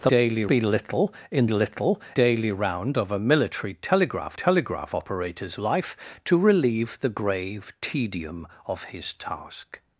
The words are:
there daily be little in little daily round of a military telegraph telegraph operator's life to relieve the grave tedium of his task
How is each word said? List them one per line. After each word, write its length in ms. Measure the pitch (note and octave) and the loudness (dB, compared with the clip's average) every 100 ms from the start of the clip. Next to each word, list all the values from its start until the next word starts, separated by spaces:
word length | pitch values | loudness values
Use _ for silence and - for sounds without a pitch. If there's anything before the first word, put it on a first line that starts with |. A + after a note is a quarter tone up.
there 100 | - | 6
daily 380 | B2 A#2+ A2+ G#2 | 6 4 2 2
be 120 | B2+ | 4
little 540 | A2 G#2 - G#2 F#3+ - - | 4 0 0 -2 -2 -2 -4
in 140 | C#3+ A2+ | 0 2
little 540 | G#2 G2 - A#2+ F3+ - | 2 0 0 0 0 -2
daily 380 | - A#2+ A#2 A2 | 2 4 4 0
round 440 | F#2+ G2+ F2 A2 C3+ | -2 -2 -2 -2 -2
of 140 | G2 | -2
a 80 | G2+ | -2
military 560 | A2 D3+ G#2 - G#2 | 2 2 2 -4 -8
telegraph 640 | F#2 - F#3+ E3 F2 D#2 | -10 0 2 2 -2 -8
telegraph 680 | - - F#3 C3+ D#2+ D2 | -2 2 2 0 -8 -4
operator's 640 | F2 - F#2+ F2+ E2+ F#2 - | -6 -4 -6 -6 -6 -10 -4
life 380 | G#2 D#3+ - - - - | -2 -2 -4 -12 -18 -12
to 160 | - F3 | 0 4
relieve 600 | G#3 G3+ B2+ A2+ A#2 - | 6 6 4 2 -2 -2
the 80 | B2+ | -4
grave 640 | G2+ G2+ F#2+ F#2 G#2 - _ | -2 -2 -2 -4 -8 -12 _
tedium 680 | - D3 A2 F#2 D#2 E2+ E2 - | -6 -2 -2 -4 -8 -10 -12 -14
of 200 | - F#2 | -8 -8
his 280 | - F#2 - | -8 -10 -12
task 680 | - - E2 - - - - _ | -10 -10 -10 -10 -18 -18 -20 _